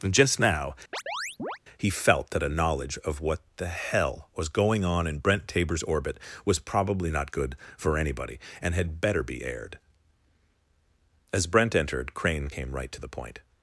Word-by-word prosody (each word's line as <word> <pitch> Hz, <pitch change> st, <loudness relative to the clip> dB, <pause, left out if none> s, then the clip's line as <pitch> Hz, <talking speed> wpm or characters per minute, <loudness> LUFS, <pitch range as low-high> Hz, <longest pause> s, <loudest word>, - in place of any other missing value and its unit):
And 95 Hz, -1 st, 0 dB
just 135 Hz, +4 st, +8 dB
now, 95 Hz, -, +3 dB, 1.0 s
he -, -, +1 dB
felt -, -, +4 dB
that -, -, 0 dB
a -, -, +1 dB
knowledge 80 Hz, +1 st, 0 dB
of 75 Hz, -1 st, -5 dB
what 80 Hz, 0 st, -1 dB, 0.2 s
the 90 Hz, -, -4 dB
hell 85 Hz, -1 st, -1 dB
was 80 Hz, -, -3 dB
going 105 Hz, +4 st, +3 dB
on 85 Hz, -1 st, +2 dB
in 75 Hz, -2 st, -4 dB
Brent 100 Hz, +6 st, +3 dB
Taber's 85 Hz, -2 st, 0 dB
orbit -, -, -1 dB, 0.3 s
was -, -, +4 dB
probably 95 Hz, -4 st, 0 dB
not 70 Hz, -2 st, -2 dB
good 65 Hz, 0 st, -3 dB, 0.2 s
for 75 Hz, 0 st, +1 dB
anybody 70 Hz, -5 st, -3 dB, 0.2 s
and 85 Hz, -, 0 dB
had 85 Hz, -3 st, -2 dB
better 105 Hz, -1 st, +2 dB
be 60 Hz, -1 st, -8 dB
aired. -, -, -7 dB, 1.6 s
As 95 Hz, -3 st, +3 dB
Brent 115 Hz, +5 st, +5 dB
entered, 60 Hz, -, 0 dB
Crane 75 Hz, -4 st, 0 dB
came 70 Hz, -4 st, -7 dB
right 65 Hz, 0 st, -6 dB
to -, -, -11 dB
the -, -, -11 dB
point. 60 Hz, -1 st, -11 dB
80 Hz, 170 wpm, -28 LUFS, 70-95 Hz, 1.6 s, just